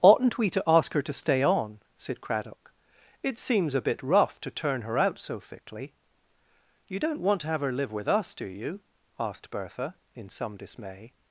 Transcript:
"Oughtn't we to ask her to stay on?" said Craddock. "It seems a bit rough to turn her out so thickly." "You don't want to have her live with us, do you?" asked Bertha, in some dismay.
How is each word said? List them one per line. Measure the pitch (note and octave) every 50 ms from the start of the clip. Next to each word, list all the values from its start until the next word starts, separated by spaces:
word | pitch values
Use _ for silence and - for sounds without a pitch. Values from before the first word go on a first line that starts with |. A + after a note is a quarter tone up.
| -
"Oughtn't | F#3+ A3 - B3+ B3 -
we | - A3+ F#3
to | - G3 -
ask | E3 D#3+ E3 C#3+ - -
her | D3+
to | C3+ - C3+
stay | - - - C#3 C3 C3+
on?" | D#3 G3 F3 A2+ G#2+ G#2+ G#2 _ _ _
said | _ - - B2+ -
Craddock. | - - A#2+ A2 G#2 A#2 - _ _ - _ _ _ _ _ _ _ _ _ _
"It | - C4+ A#3
seems | - - - B3 G#3 F3 D3+ B2+
a | C3
bit | A2+ C3 A#2 -
rough | - C3 E3 G3+ C3+ - - -
to | - C3+
turn | - - - D3 C3+ B2+
her | A2 A#2 A2+
out | C3 F3 G3+ - -
so | - - B2+ G#2
thickly." | - - - - _ - G#2+ G#2+ C3 C#3+ _ _ _ _ _ _ _ _ _ _ _ _ _ _ _ _ _ _ _
"You | _ F#3 G3
don't | D4 E4 D4+ -
want | F3 F#3+ G3+ F#3
to | -
have | D#3 D#3+ C#3+
her | C#3+ C3+
live | B2 B2+ C#3 G#2+
with | G#2+ G#2 G2+
us, | B2+ F3+ A3 G3+ - -
do | - A#2
you?" | F#2+ F#2 G2 A2 C#3+ F#3 G3+ _ _ _ _ _ _ _ -
asked | A#2 G#2+ G2 - - -
Bertha, | - G#2 F#2+ F2+ - - B2+ D#3+ F#3 _ _ _ _
in | B2 G2+ F#2+
some | - - A2+ G#2+ G#2
dismay. | G2 G2+ F2+ - - G#2+ G2 F#2+ F#2+ G#2+ A#2 _ _ _ _